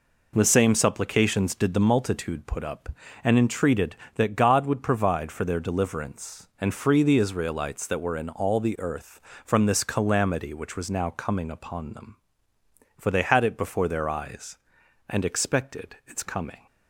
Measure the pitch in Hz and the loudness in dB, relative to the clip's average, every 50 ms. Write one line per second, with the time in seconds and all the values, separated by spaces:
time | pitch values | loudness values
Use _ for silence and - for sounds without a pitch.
0 | _ _ _ _ _ _ - 110 104 - - 123 117 113 110 - - 104 - - | _ _ _ _ _ _ 2 4 4 6 6 6 6 6 4 4 2 2 2 0
1 | 101 - - 110 110 107 - 104 95 92 - _ 107 95 87 101 104 110 120 131 | -6 0 2 2 2 2 2 0 0 -2 0 _ -2 0 2 2 4 4 4 2
2 | 127 - - - - - 85 76 - - - - 78 76 71 - _ - - _ | 2 -2 -4 -4 -4 -8 -8 -8 -6 -8 -6 -6 -6 -8 -10 -10 _ -14 -14 _
3 | - - - - - 120 117 123 120 117 - - - 147 131 101 90 78 - - | -18 -20 -20 -2 2 4 4 6 4 2 2 2 2 2 4 2 0 -2 -4 -16
4 | - - _ - 110 104 104 98 120 120 127 139 139 139 139 127 - - 127 107 | -20 -10 _ -2 -2 -2 2 2 4 4 4 4 2 0 -4 -2 0 -2 0 2
5 | 107 98 87 80 80 82 - - 101 87 87 85 82 - 87 92 95 87 - 78 | 2 0 0 0 -4 -8 -6 -4 -2 -2 -2 -2 -2 -2 0 0 0 0 -2 -8
6 | 73 67 - - - - - - - _ _ _ 95 101 - - - 139 143 147 | -8 -8 -12 -14 -16 -16 -16 -18 -20 _ _ _ -4 -4 -4 0 2 4 4 4
7 | 147 147 143 123 104 95 92 90 82 80 78 78 73 71 67 - - - 92 80 | 4 4 4 4 2 0 -2 -4 -4 -4 -2 -4 -6 -6 -6 -10 -6 -6 -6 -4
8 | 85 87 82 78 78 82 80 - 98 95 107 113 110 113 98 - 92 87 76 69 | -4 -4 -4 -4 -6 -8 -6 -4 -2 0 0 0 0 -2 -4 -2 -6 -6 -6 -8
9 | - - - - _ - - - - - - 110 104 104 98 - - - - 120 | -10 -16 -20 -20 _ -20 -20 -20 -2 2 4 4 4 4 2 0 -2 -2 -2 0
10 | 107 104 104 101 101 95 87 80 - 73 76 76 80 - - 95 90 - 95 92 | 2 2 2 2 2 2 0 -4 -4 -8 -8 -10 -10 -10 -8 -8 -6 -4 -4 -2
11 | 87 85 - - - - 104 92 82 80 78 - - - 87 85 78 71 - - | -2 -4 -6 -6 -4 -4 -4 -2 -4 -6 -8 -12 -12 -10 -10 -8 -8 -10 -12 -14
12 | - 110 107 _ _ _ _ _ _ _ _ _ _ _ _ _ _ _ _ _ | -18 -20 -20 _ _ _ _ _ _ _ _ _ _ _ _ _ _ _ _ _
13 | - - 95 92 - - 131 127 117 110 - - 101 - - 98 90 82 82 80 | -4 0 0 0 2 4 4 4 4 2 -2 -4 -8 -4 -2 -2 -2 0 0 -2
14 | 78 76 76 76 71 71 - - - - - _ _ _ _ _ _ _ _ _ | -2 -2 -4 -6 -8 -10 -14 -16 -16 -18 -18 _ _ _ _ _ _ _ _ _
15 | _ - - 104 90 87 - - - - - 131 131 - - - - _ - _ | _ -4 -2 -2 -2 -2 -2 -4 -4 0 -2 -2 -2 -4 -14 -14 -14 _ -18 _
16 | _ - - - - - - 98 85 - - - _ _ _ _ _ | _ -14 -12 -12 -10 -6 -6 -6 -6 -8 -12 -18 _ _ _ _ _